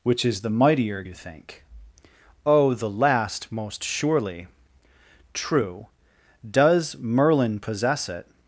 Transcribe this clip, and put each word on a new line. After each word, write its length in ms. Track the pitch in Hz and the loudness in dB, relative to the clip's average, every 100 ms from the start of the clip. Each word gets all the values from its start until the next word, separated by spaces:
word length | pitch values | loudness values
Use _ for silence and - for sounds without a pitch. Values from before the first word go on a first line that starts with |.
Which 220 | 123 120 | 0 0
is 160 | 123 101 | 0 -2
the 80 | 110 | -4
mightier 540 | 110 139 151 110 98 | 4 4 4 -2 -6
you 100 | 95 | -10
think?" 500 | 87 87 80 - - _ - - _ - _ _ _ 151 | -14 -16 -16 -20 -20 _ -20 -20 _ -20 _ _ _ 4
"Oh, 280 | 151 139 | 6 4
the 140 | 117 110 | 2 -4
last, 640 | 101 143 123 107 - - | 0 2 2 -2 -8 -8
most 320 | 113 104 - | -8 -8 -8
surely!" 640 | - - 147 156 101 85 92 _ _ _ _ _ _ _ _ | -8 -4 0 0 -2 -8 -16 _ _ _ _ _ _ _ _
"True. 540 | - - 156 101 90 110 _ _ _ _ _ 110 | -10 -2 0 -2 -8 -18 _ _ _ _ _ -2
Does 460 | 131 147 175 156 - | 4 4 4 0 -8
Merlin 640 | 117 120 151 151 120 104 | -2 2 4 4 2 -2
possess 480 | - 104 120 147 - | -6 -2 -2 -2 -6
it?" 180 | 87 - _ | -10 -12 _